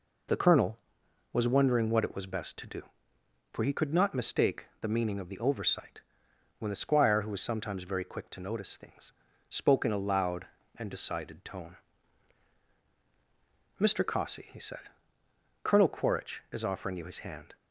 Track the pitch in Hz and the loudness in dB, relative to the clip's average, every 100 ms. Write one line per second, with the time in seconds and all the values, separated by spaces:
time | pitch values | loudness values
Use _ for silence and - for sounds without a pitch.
0 | _ _ - 113 180 156 98 - _ _ | _ _ -4 2 6 6 4 -2 _ _
1 | _ _ _ 120 120 131 139 120 110 113 | _ _ _ 0 4 4 4 4 2 2
2 | - 98 95 92 - - 113 85 - _ | 0 -6 -6 -6 -6 -8 -8 -10 -10 _
3 | _ _ _ _ _ - 117 139 143 165 | _ _ _ _ _ -2 -2 0 0 2
4 | 196 131 - - 110 - - _ 107 113 | 2 0 -2 2 0 0 -16 _ -2 0
5 | 113 101 90 95 123 131 90 - - - | 0 -2 -6 -2 -2 0 -2 -2 -8 -20
6 | _ _ _ _ _ _ 107 98 - 151 | _ _ _ _ _ _ -6 -4 2 4
7 | 123 107 104 101 - 110 107 98 90 95 | 4 4 0 -4 -2 -4 -4 -8 -4 -4
8 | 90 - - - 92 110 95 - - - | -4 -8 -10 -10 -6 -6 -8 -14 -18 -18
9 | - _ _ _ _ - - 139 120 104 | -20 _ _ _ _ 0 4 4 4 0
10 | 101 98 90 87 - _ _ - 107 95 | 2 2 2 -2 -10 _ _ -10 -8 -4
11 | - 85 78 82 - 95 85 95 _ _ | -4 -4 -6 -12 -10 -10 -10 -16 _ _
12 | _ _ _ _ _ _ _ _ _ _ | _ _ _ _ _ _ _ _ _ _
13 | _ _ _ _ _ _ _ _ 98 - | _ _ _ _ _ _ _ _ 0 2
14 | - - 87 - - - - - - _ | 0 -2 -2 -6 -10 -8 -6 -8 -14 _
15 | _ _ _ _ _ _ - 208 190 - | _ _ _ _ _ _ 4 6 6 4
16 | 123 87 - - _ 113 107 95 101 90 | 0 0 -4 -14 _ -4 -4 -4 -4 -6
17 | 85 - 95 76 80 - _ | -6 -8 -8 -12 -14 -20 _